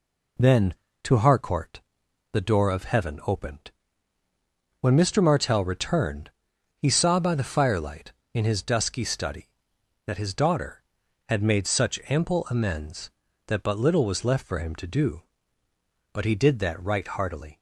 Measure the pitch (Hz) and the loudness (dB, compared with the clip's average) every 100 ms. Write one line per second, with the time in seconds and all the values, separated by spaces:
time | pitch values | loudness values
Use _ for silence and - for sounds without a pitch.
0 | _ _ _ - 127 123 95 - _ _ | _ _ _ 2 4 6 2 -2 _ _
1 | - 123 131 131 - 85 - - _ _ | 0 4 6 4 0 -6 -6 -20 _ _
2 | _ _ _ 110 95 104 101 92 - 120 | _ _ _ -4 2 2 2 0 -2 -2
3 | 82 - - 98 - 73 - _ _ _ | -2 -8 -6 -6 -6 -14 -20 _ _ _
4 | _ _ _ _ _ _ _ _ 131 135 | _ _ _ _ _ _ _ _ 4 4
5 | 175 - 175 143 - 110 90 92 - 170 | 4 4 4 4 2 0 0 -4 -2 0
6 | 90 73 73 _ _ _ _ _ 143 - | 0 -4 -12 _ _ _ _ _ 0 2
7 | 170 180 180 151 120 - 135 92 76 76 | 2 2 0 -2 -2 0 2 0 -4 -10
8 | - _ _ 120 110 101 - 117 - - | -20 _ _ -2 0 -2 0 -2 -2 -4
9 | 104 - 78 73 _ _ _ _ _ _ | -6 -4 -6 -8 _ _ _ _ _ _
10 | - 104 104 95 151 175 - - _ _ | -8 -6 -6 0 0 0 -6 -14 _ _
11 | _ _ - 110 107 104 92 - 120 - | _ _ -2 0 2 2 0 0 -2 -2
12 | - 143 170 180 - 120 107 78 78 82 | -2 -2 0 -4 -2 -2 -2 -4 -8 -14
13 | - _ _ _ - 104 - 104 131 175 | -16 _ _ _ -4 -4 -2 0 0 2
14 | 107 90 113 131 - 87 82 80 87 139 | 0 -2 -2 -2 -2 -6 -6 -8 -6 -2
15 | 143 80 _ _ _ _ _ _ _ _ | -2 -4 _ _ _ _ _ _ _ _
16 | _ 104 107 107 139 123 92 85 92 104 | _ -4 -2 4 2 2 -2 -4 -4 -4
17 | - - 95 80 73 - | -4 -6 -4 -6 -14 -18